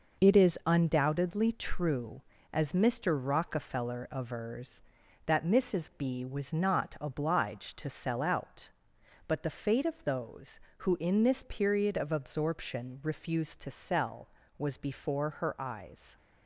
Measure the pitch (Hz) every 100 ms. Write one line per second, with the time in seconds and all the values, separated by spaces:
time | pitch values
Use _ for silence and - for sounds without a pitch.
0 | _ _ 196 196 185 - - 170 165 156
1 | 143 156 180 208 226 226 - - 175 131
2 | 117 120 - - _ 156 156 180 226 -
3 | - 147 127 147 170 151 - 127 120 120
4 | 127 135 120 120 117 117 131 - - _
5 | _ _ - 156 165 233 - 175 - _
6 | 135 127 127 139 139 156 190 160 - -
7 | - 131 147 175 104 190 - - 139 -
8 | 135 120 160 156 - - - _ _ _
9 | _ - - 160 156 - - 240 320 -
10 | - 131 113 - - - - _ - 180
11 | 170 202 233 262 - - 202 208 208 180
12 | 147 156 135 156 156 160 - 123 127 131
13 | 147 147 - 165 156 - - - - 170
14 | 117 113 - _ _ - 143 135 143 -
15 | - 139 151 - 165 - 131 107 90 -
16 | - - _ _